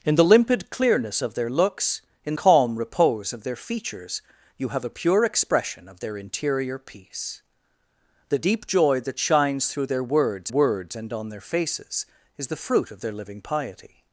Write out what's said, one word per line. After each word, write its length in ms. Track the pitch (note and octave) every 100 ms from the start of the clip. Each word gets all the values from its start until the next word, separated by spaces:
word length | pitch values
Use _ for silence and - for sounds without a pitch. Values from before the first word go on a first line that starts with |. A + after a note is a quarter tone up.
In 120 | -
the 100 | D3+
limpid 460 | E3+ A3+ A#3+ A#3+ -
clearness 500 | - B3+ F3 A2 -
of 140 | A#2+
their 140 | A2+ A#2
looks, 520 | C3+ G3 - - - _ _
in 100 | - D3+
calm 380 | F#3+ D#3+ B2 A2+
repose 560 | A2+ - D#3+ A2+ G2
of 80 | A#2
their 140 | B2+ B2
features, 680 | - A#3 - G2 F2+ - _ _ _ _
you 120 | C3
have 160 | C3+
a 60 | A#2
pure 340 | - E3 G3
expression 640 | A3+ - - C#3 - - F2+
of 120 | F#2+
their 160 | A2 G#2
interior 640 | G2 - D3 C3+ C3 C3+
peace. 640 | - G#2 F2+ - - - _ _ _ _ _ _ _ _ _
The 100 | C#3
deep 300 | E3+ A3 -
joy 320 | F#3+ D3+ C3
that 180 | B2+ -
shines 560 | - D#3 C#3+ C#3 C3
through 140 | - C3
their 160 | C3
words 480 | B2 D3+ B2+ G2 F#2
words 500 | C3 C#3 G2+ F2+ A#2
and 180 | A2
on 160 | A2 A2
their 140 | G#2
faces 640 | - E3+ E3 - - - - _ _ -
is 120 | C3+
the 80 | D#3
fruit 340 | - A#3+ B2
of 100 | G2
their 120 | A2+
living 300 | G#2 G2+ G2+
piety. 580 | - D3+ B2 F2+ - _ _